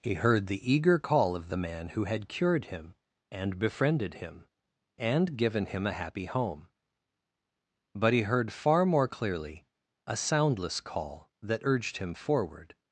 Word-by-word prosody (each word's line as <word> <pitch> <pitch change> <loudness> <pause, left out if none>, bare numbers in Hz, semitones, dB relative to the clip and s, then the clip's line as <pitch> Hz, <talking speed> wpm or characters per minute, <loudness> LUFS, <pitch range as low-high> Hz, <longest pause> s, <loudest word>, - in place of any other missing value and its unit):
He - - -1
heard 110 -4 +3
the 100 +6 -2
eager 165 +5 +6
call 145 - +3
of 85 -1 -9
the 90 - -4
man 85 -1 -6
who 110 +2 -2
had 105 -1 -4
cured 175 - +1
him 85 -1 -12 0.4
and 95 -1 -5
befriended 135 +8 +1
him - - -13 0.5
and 150 +7 +1
given 110 -4 +1
him 95 0 -4
a 105 - +1
happy 90 0 -6
home. 90 -9 -4 1.2
But 115 +3 +3
he 120 - +5
heard 115 0 0
far 160 +4 +4
more 150 -7 +4
clearly 85 -9 -6 0.4
a - - -3
soundless 145 - +1
call - - -9
that 110 +2 -3
urged 130 -5 0
him 90 -3 -6
forward. - - -3
110 Hz, 160 wpm, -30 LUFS, 95-135 Hz, 1.2 s, eager